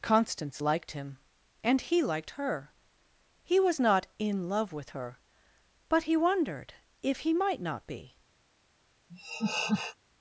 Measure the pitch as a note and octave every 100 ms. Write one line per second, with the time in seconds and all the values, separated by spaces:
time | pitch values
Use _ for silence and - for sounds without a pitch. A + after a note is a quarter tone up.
0 | - A3 C3+ - D3 - D3 E3 - D3
1 | C#3 C3+ _ _ _ _ - C4 - F4
2 | B3 D#3 - - C#4 D3+ C#3+ _ _ _
3 | _ _ _ _ - F#4 F#4+ D#4+ A#3+ F#3+
4 | - - G#3+ G3 F3 G#3 G#3+ D3+ C#3 C#3+
5 | B2 B2+ _ _ _ _ _ _ _ D#4+
6 | D#4 D#4+ E4+ G4 C4+ C3+ - - _ _
7 | C4 C4 D#4+ E4 G4 D4+ F3 A#2+ - C3+
8 | C3 _ _ _ _ _ _ _ _ _
9 | _ F3 - - A3 - - - - -
10 | _ _